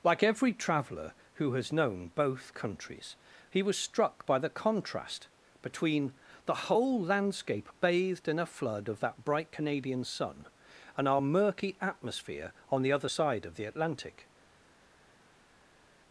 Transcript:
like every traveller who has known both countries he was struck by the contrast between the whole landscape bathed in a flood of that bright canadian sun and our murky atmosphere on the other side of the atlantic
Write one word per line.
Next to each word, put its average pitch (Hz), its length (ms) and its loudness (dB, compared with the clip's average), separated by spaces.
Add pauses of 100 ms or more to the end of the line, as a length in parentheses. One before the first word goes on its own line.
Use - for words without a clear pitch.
like 170 200 6
every 220 300 4
traveller 123 600 -2 (200)
who 143 200 0
has 123 200 -2
known 104 360 0
both 135 460 -2
countries - 600 -8 (360)
he 190 100 2
was 190 160 0
struck - 480 0
by 135 140 4
the 143 100 -2
contrast - 760 -2 (340)
between 147 520 0 (340)
the 151 80 2
whole 247 440 2
landscape 190 720 0 (100)
bathed 180 480 2
in 160 120 2
a 170 80 0
flood 107 420 -4
of 107 120 -4
that 117 220 -2
bright 151 300 0
canadian 131 540 -2
sun 76 420 -6 (480)
and 139 140 2
our 139 120 6
murky 190 600 2
atmosphere 107 720 -6 (160)
on 131 140 2
the 135 80 4
other 139 180 0
side 131 380 0
of 85 100 -12
the 110 80 -6
atlantic 156 680 -6 (1800)